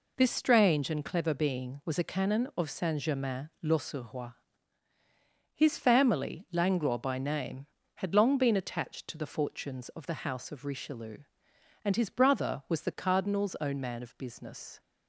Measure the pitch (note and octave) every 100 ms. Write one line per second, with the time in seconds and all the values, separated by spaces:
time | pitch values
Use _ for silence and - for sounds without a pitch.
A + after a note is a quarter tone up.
0 | _ - B3+ - - A3+ G3+ D3+ C#3 D3+
1 | C#3+ F3+ D#3+ C#3+ D3+ B2+ B2+ C#3 - D3+
2 | E3+ F#3+ F#3+ G#3+ B3+ - D3+ - E3+ D3+
3 | D#3 C3+ C3+ B2+ D3+ _ D#3 D#3+ - C#3
4 | A#2 C3 B2 - _ _ _ _ _ _
5 | _ _ _ _ _ _ D4+ - B3+ A#3+
6 | C#4 D3+ B2+ - - E3+ F3+ F#3 D3 A#2+
7 | C3 B2+ C#3 D3+ C3 C3 C#3 _ _ -
8 | E3+ G3 A#3+ C#4 B3 G3+ - - C#3 -
9 | - D3 D3+ - D3 - C#3+ C3 - -
10 | C#3+ D#3 D#3 B2+ - C3+ C#3+ C3+ - A#2+
11 | A2 A2 - _ _ _ _ _ G#3 G3
12 | A3+ - C4 A#3+ B2 B2 _ E3 - -
13 | F#3+ F#3 F#3+ G3+ G3+ - C#3+ C#3 C3 A#2+
14 | A#2+ _ B2 - A#2 G2+ - - _ _